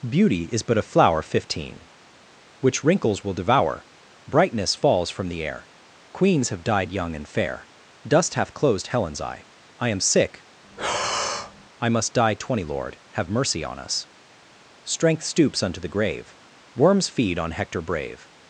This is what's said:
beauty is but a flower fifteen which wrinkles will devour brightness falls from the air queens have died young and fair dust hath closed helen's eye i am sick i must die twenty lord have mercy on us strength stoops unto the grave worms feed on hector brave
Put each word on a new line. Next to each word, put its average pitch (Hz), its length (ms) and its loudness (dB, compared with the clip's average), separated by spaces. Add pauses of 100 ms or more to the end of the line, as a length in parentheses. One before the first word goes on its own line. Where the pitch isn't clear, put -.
beauty 120 380 2
is 110 180 -4
but 110 160 2
a - 80 -4
flower 92 340 4
fifteen - 680 -6 (720)
which - 240 0
wrinkles 127 400 2
will 98 120 -4
devour 92 500 2 (420)
brightness 120 460 2
falls 98 380 2
from 95 180 -6
the 85 140 -6
air 65 260 -8 (420)
queens 180 380 2
have 90 140 -6
died 98 280 2
young 85 240 -4
and 73 120 -10
fair 67 420 -4 (380)
dust 147 260 4
hath 110 220 -2
closed 113 320 0
helen's 82 340 -2
eye 62 240 -10 (320)
i 120 120 -2
am 98 100 -2
sick - 440 0 (1400)
i 117 120 0
must 113 240 0
die 113 180 4
twenty 107 300 -2
lord 69 340 -6 (140)
have - 180 -4
mercy 107 340 -2
on 65 160 -8
us - 280 -8 (760)
strength 160 420 0
stoops - 380 2
unto 85 160 -4
the 87 140 -10
grave 90 440 -2 (380)
worms 180 320 4
feed 92 300 0
on 82 140 -2
hector 92 320 -6
brave 78 480 -6 (200)